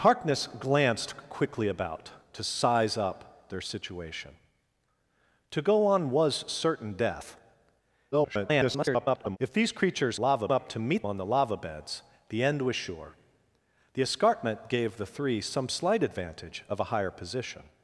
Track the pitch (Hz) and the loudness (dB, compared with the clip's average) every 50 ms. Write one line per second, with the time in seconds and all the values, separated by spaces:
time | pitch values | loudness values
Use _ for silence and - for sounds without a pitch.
0 | - 214 247 240 - 156 135 - - - - 117 127 131 139 147 143 123 110 104 | 8 6 6 6 2 0 0 0 -2 -6 -8 -8 0 2 4 4 6 4 2 0
1 | - - - - - - - - 147 - - - 110 101 92 85 95 82 80 - | -4 -10 -10 -16 -16 -14 -2 -2 -2 -2 0 0 0 0 0 -2 -4 -4 -4 -10
2 | - - - - _ _ - - 107 - - - - 123 120 117 113 107 - 117 | -12 -18 -20 -20 _ _ -12 -8 -6 -6 -2 2 4 4 6 4 4 2 2 0
3 | 104 92 90 - - - - - _ _ 98 92 - - - 101 - - 95 87 | -2 -2 -4 -6 -14 -20 -20 -20 _ _ -8 -8 -8 -8 -8 -10 -10 -10 -10 -10
4 | 85 80 80 - - 71 71 _ _ _ _ _ _ _ _ _ _ _ _ _ | -10 -10 -10 -12 -14 -14 -18 _ _ _ _ _ _ _ _ _ _ _ _ _
5 | _ _ _ _ _ _ _ _ _ _ - 156 147 196 214 214 208 202 196 190 | _ _ _ _ _ _ _ _ _ _ -4 0 4 6 6 6 6 6 6 4
6 | 165 131 120 156 160 147 123 - - - - - - 160 156 - 123 107 95 87 | 4 4 4 4 4 4 2 0 -4 -6 -6 0 2 0 0 0 -4 -8 0 0
7 | 117 107 82 73 - - - - - _ _ _ _ _ _ _ _ _ _ _ | 0 0 0 -4 -10 -16 -18 -20 -20 _ _ _ _ _ _ _ _ _ _ _
8 | _ _ - 147 147 - - 208 196 - 151 139 123 123 131 139 147 151 127 117 | _ _ 2 2 2 2 0 -4 0 2 4 4 4 2 2 0 0 2 0 2
9 | - 135 127 - - 104 95 - 131 127 - 214 226 220 - - 233 185 - - | 2 0 -2 0 -2 -8 -4 -4 -4 -2 0 0 0 0 0 0 0 0 2 0
10 | 143 120 107 - 113 135 139 120 107 92 139 127 - - - 120 110 123 127 113 | 0 0 0 0 2 2 2 2 2 0 0 0 -2 -4 -6 -6 -2 -2 -2 -2
11 | - 101 101 98 92 98 120 135 139 113 104 92 90 82 76 73 - - - - | -2 -4 -6 -6 -4 0 0 0 2 0 -2 -6 -6 -10 -12 -12 -12 -12 -12 -14
12 | _ _ _ _ _ _ 110 113 123 143 151 143 131 127 113 - - - 87 80 | _ _ _ _ _ _ -4 0 0 0 0 0 -2 -2 -2 -2 -6 -8 -10 -12
13 | 73 76 - _ _ _ _ _ _ _ _ _ _ _ _ _ _ _ _ 131 | -14 -18 -20 _ _ _ _ _ _ _ _ _ _ _ _ _ _ _ _ -2
14 | 131 123 - - 208 226 226 - - 117 107 - - - 127 120 117 110 101 - | -2 -2 0 4 4 4 4 2 -2 -4 -4 -4 -4 -2 0 0 0 -2 -2 -6
15 | 101 - - - 147 135 120 104 101 - - 143 131 123 - - 170 180 214 220 | -8 -8 -6 -4 -2 -2 0 -2 -2 -4 -4 -4 -4 -4 -6 -2 0 0 2 2
16 | - 107 - 101 90 82 80 - - 82 - - - - 104 98 101 - 120 107 | 0 -2 -2 -6 -8 -8 -10 -14 -16 -14 -14 -14 -8 -8 -4 -4 -2 -2 0 -2
17 | 98 90 - - 92 87 113 127 117 - - - - - _ _ | -2 -4 -6 -8 -12 -8 -8 -8 -8 -8 -12 -16 -20 -20 _ _